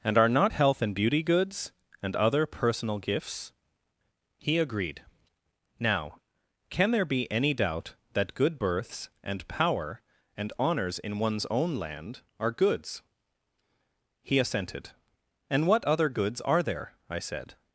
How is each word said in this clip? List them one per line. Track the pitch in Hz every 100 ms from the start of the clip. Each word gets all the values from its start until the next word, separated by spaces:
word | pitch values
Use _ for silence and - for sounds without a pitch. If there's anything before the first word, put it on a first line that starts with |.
And | 107 107
are | 113
not | 127 208
health | - 143 135
and | 107
beauty | 98 110 147
goods, | 160 175 196 196 - _ _ -
and | 98
other | 92 107 139 156
personal | - 120 113 113 104
gifts? | 98 107 - - - _ _ _ _ _ _ _ _ _
He | - 165
agreed. | 151 107 87 73 - _ _ _ _ _ _ _
Now, | 117 95 76 - _ _ _ _ _
can | - 202
there | 233
be | 160 131 120
any | 113 143
doubt | 127 95 80 - - _
that | 104 101
good | - 147 151
births, | 98 87 - - - _
and | - 98 -
power, | - 170 113 78 - _ _ _ -
and | 104 -
honors | 143 160 92 -
in | 104 104
one's | 110 107 -
own | 120 175 127
land, | 78 73 82 127 _ _
are | 113
goods? | 117 202 113 - - _ _ _ _ _ _ _ _ _ _ _ _
He | - 135
assented. | 123 107 95 - - _ _ _ _ _ _
And | 139 165
what | 226
other | 147 156 156
goods | 117 101 120
are | - 165
there? | 147 78 - _ _
I | 85
said. | - 73 - - _